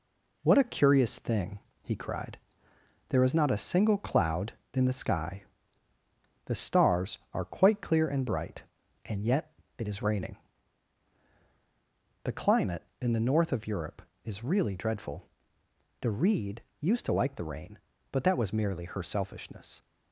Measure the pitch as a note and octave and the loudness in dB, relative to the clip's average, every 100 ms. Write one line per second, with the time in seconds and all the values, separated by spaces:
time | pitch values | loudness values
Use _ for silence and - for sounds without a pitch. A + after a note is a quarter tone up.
0 | _ _ _ _ C#3+ A#3 B3+ - C#3 C#3 | _ _ _ _ 4 4 4 4 6 6
1 | B2 - - A2 F#2 G2 _ _ - G#2+ | 4 0 0 0 0 -6 _ _ -6 -6
2 | - - - - _ _ _ _ _ _ | -4 -6 -8 -12 _ _ _ _ _ _
3 | _ C3 C3 D#3+ D3 G#2 - F3 G#3+ G3+ | _ 2 4 4 2 0 0 2 2 2
4 | - A#2 E2 E2 G#2+ - _ B2+ B2+ B2+ | 2 2 2 0 -4 -8 _ 0 0 0
5 | - E2+ E2 F#2+ - _ _ _ _ _ | 0 0 -2 -8 -14 _ _ _ _ _
6 | _ _ _ _ - A#2 - F3+ C3+ F2+ | _ _ _ _ -6 -2 2 4 4 2
7 | F#2 - _ F#2+ F#2 - G3 G#3+ - D#3+ | -2 -8 _ -6 -6 4 4 4 0 0
8 | D#3 C#3 B2 E2 E2+ - - _ _ _ | 2 0 0 -2 -4 -10 -20 _ _ _
9 | - G2+ G#2+ C#3+ - _ _ - G#2 G2+ | -8 -2 2 0 -2 _ _ -8 -6 -2
10 | G#2 G#2+ - - _ _ _ _ _ _ | 0 0 -4 -10 _ _ _ _ _ _
11 | _ _ _ _ _ _ _ _ _ _ | _ _ _ _ _ _ _ _ _ _
12 | _ _ - - - A#3 G#2 F2 _ _ | _ _ -8 -2 0 2 0 -4 _ _
13 | B2 A#2 A#2 D3 E3 A#2+ A2 G2 D#2 - | -2 0 2 0 0 -2 -4 -4 -6 -10
14 | - _ - G2+ A#2 G3+ A#2+ F#2 A2+ A2+ | -20 _ -10 -8 -4 -2 -2 -2 -4 -4
15 | - F2+ - _ _ _ _ _ _ _ | -6 -10 -14 _ _ _ _ _ _ _
16 | A#2+ G#2 F3+ F#3 G2+ G#2 _ _ D#3 A#3 | -4 0 0 0 -4 -8 _ _ -2 -2
17 | - F#2+ B2 - D#2+ D2 - G#2 _ _ | 0 0 0 -4 -8 -8 -10 -18 _ _
18 | _ C3 F#3 E3 G#2+ G#2+ G#2 F2 F2 - | _ -2 0 0 0 0 -2 -4 -6 -8
19 | F2 G#2 G2 F#2+ - - - - _ _ | -4 -4 -4 -8 -16 -14 -12 -12 _ _
20 | _ | _